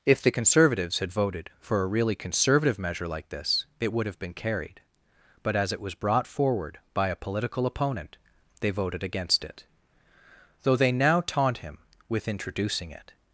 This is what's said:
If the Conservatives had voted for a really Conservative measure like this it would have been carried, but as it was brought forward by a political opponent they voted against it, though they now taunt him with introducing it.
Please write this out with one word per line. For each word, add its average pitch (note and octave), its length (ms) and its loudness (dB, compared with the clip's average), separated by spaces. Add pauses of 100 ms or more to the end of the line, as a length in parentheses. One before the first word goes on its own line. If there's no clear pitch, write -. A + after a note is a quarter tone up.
If C3+ 160 6
the B2+ 100 4
Conservatives A#2 680 4
had F2+ 120 -2
voted F#2 480 -2
for G#2+ 220 0
a F#2+ 60 0
really A2 280 0
Conservative C3 640 2
measure F2 280 -4
like D#2+ 220 -6
this - 360 -4 (140)
it A2 140 -2
would A2+ 140 0
have G2+ 100 -8
been F2 160 -8
carried, - 480 -6 (640)
but G#2+ 120 0
as G2+ 160 2
it G2+ 100 -6
was G2 120 -6
brought G#2+ 320 0
forward A2+ 520 -2 (160)
by G2 160 2
a F2 60 -2
political A2+ 500 -4
opponent B2+ 500 -4 (460)
they G#2 80 0
voted F#2 340 -2
against F#2 400 -2
it, - 200 -14 (1000)
though C3 120 6
they B2+ 160 4
now D3 340 4
taunt C3+ 320 0
him D2+ 220 -14 (280)
with A2 200 -2
introducing G2 640 -4
it. - 200 -16 (220)